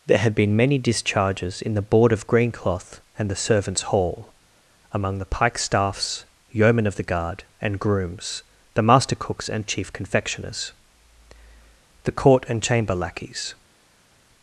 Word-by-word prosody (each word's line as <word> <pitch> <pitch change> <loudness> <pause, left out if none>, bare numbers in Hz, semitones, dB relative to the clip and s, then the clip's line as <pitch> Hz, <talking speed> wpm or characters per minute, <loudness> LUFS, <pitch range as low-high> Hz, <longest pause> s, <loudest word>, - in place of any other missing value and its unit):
There - - +6
had 110 0 +1
been 105 -1 +3
many 130 +5 +4
discharges 100 -6 0
in 110 - -4
the 105 - 0
Board 110 +3 +5
of 110 +1 0
Green 120 0 +4
Cloth - - -6 0.2
and 105 -2 -3
the 100 - -3
servants' 100 -2 +1
hall, - - -2 0.6
among 95 -2 -3
the 95 - -7
pike - - 0
staffs, 100 -1 0 0.2
yeomen 110 0 +4
of 100 - -3
the - - -5
guard, 85 +1 -4 0.2
and 100 -3 -3
grooms, 95 -4 -3 0.3
the 115 - +2
master 120 +3 +6
cooks - - -7
and 110 -2 -5
chief 100 -1 -4
confectioners, - - -4 1.3
the - - -1
court 130 -2 +5
and 115 -4 -3
chamber 110 -3 +2
lackeys. 90 -1 -6
105 Hz, 150 wpm, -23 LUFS, 95-115 Hz, 1.3 s, There